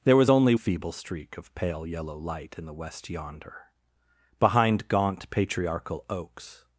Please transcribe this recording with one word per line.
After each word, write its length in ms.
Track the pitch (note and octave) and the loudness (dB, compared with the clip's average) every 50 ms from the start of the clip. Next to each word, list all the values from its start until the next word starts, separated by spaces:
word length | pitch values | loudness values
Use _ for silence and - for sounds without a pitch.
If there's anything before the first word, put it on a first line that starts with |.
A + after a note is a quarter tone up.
| _ | _
There 140 | C3 C3 | 6 6
was 140 | C3+ C3+ C3 | 8 8 6
only 260 | C3+ C3+ C3 B2 A#2+ | 6 6 6 6 4
feeble 380 | A2+ - G#2+ F2+ E2 - E2+ | 4 2 -2 -2 -2 -4 -8
streak 480 | D#2+ - - - F#2 D#2 D2 _ - - | -8 -10 -10 -10 -10 -10 -10 _ -16 -16
of 140 | E2+ - _ | -16 -14 _
pale 320 | - F#2 F2 E2 D2+ D#2+ | -4 -4 -4 -4 -6 -8
yellow 280 | E2 E2 E2 D#2+ D#2 D2+ | -8 -8 -8 -8 -10 -10
light 400 | D#2 D#2+ E2+ D#2+ D#2 D2+ D#2 - - | -8 -8 -8 -8 -8 -12 -14 -14 -14
in 80 | E2 | -14
the 60 | D#2 D2+ | -12 -12
west 360 | D#2+ D#2+ D#2 - - - - | -12 -12 -12 -12 -16 -12 -10
yonder, 640 | F2 D#2+ D2+ D2 D2+ D#2 - - - - - _ _ _ _ _ _ _ _ _ _ _ _ _ _ _ | -10 -10 -10 -12 -14 -16 -18 -18 -20 -20 -20 _ _ _ _ _ _ _ _ _ _ _ _ _ _ _
behind 480 | A2+ G2+ G#2+ A#2+ A2+ A2+ A2 G2+ - | 2 4 4 4 4 4 2 0 0
gaunt 400 | _ - G2 G2 G2 F#2+ - - _ | _ 2 2 2 2 -2 -4 -12 _
patriarchal 760 | - G#2+ G2 - - - F2+ E2+ E2 E2+ _ - F2+ D2+ _ | -2 -2 -2 -2 -2 -4 -4 -4 -4 -6 _ -8 -10 -10 _
oaks. 580 | - G2+ F2+ E2+ - _ - - - - - _ _ _ | -8 -8 -8 -8 -12 _ -20 -20 -20 -20 -20 _ _ _